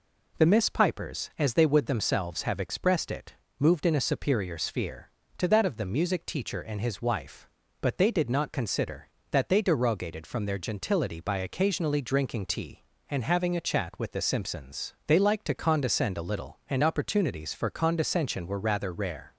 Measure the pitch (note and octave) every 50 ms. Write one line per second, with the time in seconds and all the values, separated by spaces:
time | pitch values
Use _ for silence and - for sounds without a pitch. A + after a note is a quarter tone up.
0 | _ _ _ _ _ _ _ - D#3+ E3 F#3+ A#3 - - _ - G3 C#3+ - -
1 | F#2 C2 C2+ - - - _ - D3+ C3+ - E3+ D#3+ D3 C#3+ D3+ A#2+ - C3+ A2
2 | - - - G#2 F2+ F2 E2+ - - A#2+ G2+ F#2 F#2 - - - - F3+ F#3 D#3+
3 | - - - - - - - _ _ _ _ _ C3+ D#3 F3 D3+ - E3+ D#3 C#3+
4 | - - C#3 - - - C3 A2 F#2+ F2+ E2+ D#2+ - - - C3+ G#2 E2 C2 A#1+
5 | - _ _ _ _ _ _ - - E3+ G#3 A3 G#3+ F#3 A2+ G#2 G#2 F#2 G2+ C#3
6 | F3 E3 F#3 E3 _ - - D3 - - - F#2 D2 E2 G#2+ G#2 G#2+ B2 G2+ -
7 | A#2 A#2+ A2+ F2+ C#2+ C#2+ - - - _ _ _ _ _ _ _ - B2+ - -
8 | F3+ A3+ G#3 F3 C#3+ A2+ B2 C#3 D3 - - C#3+ A#2+ - - - A#2+ - D2 C#2
9 | - _ _ _ _ _ - C#3 B2+ _ F#3 G#3+ G3 G3 D#3+ A#2 B2 A#2+ A2 F#2
10 | F#2 E2+ D#2+ E2 D#2+ - - A#2 G#2 G2+ G2 F#2+ - - G#2+ G2+ - - G#3 F3+
11 | B2+ F#2 - - - - G2+ F#2+ F#2 - - - F#3+ G3+ F#3+ - E3+ D3+ C#3+ D3
12 | B2+ - C3+ C#3 C#3 - - A2 F#2+ - - A#2+ F2+ C#2 - - _ _ _ _
13 | _ _ D3 C3 A2+ B2+ F3 F3 F3+ F3 F3 F3 - - - C3 F2 F2 - -
14 | A#2 - - G2 - - - A2+ F#2+ - - D#2 C#2 C2 - - - - _ _
15 | _ - D3+ F#3+ G3 G3+ G#3+ G#3 _ - C#3 - - E3 D#3 D3 C3+ A#2 - -
16 | C3 G#2+ F#2 F2 E2 F2 G#2 F#2 - - - _ _ - C#3+ C3 C#3+ D#3+ - -
17 | - - - G#3 F#3+ B2 E2+ D#2+ D#2 - - - - G#2+ _ - D#3+ D#3+ E3+ E3
18 | D3+ - - F3 D3+ A#2+ - - F2 F2 G2 G2 G2 A2 G#2 G2+ G2+ F#2 F2 F#2
19 | G2+ F2+ D#2+ C#2+ C#2 - _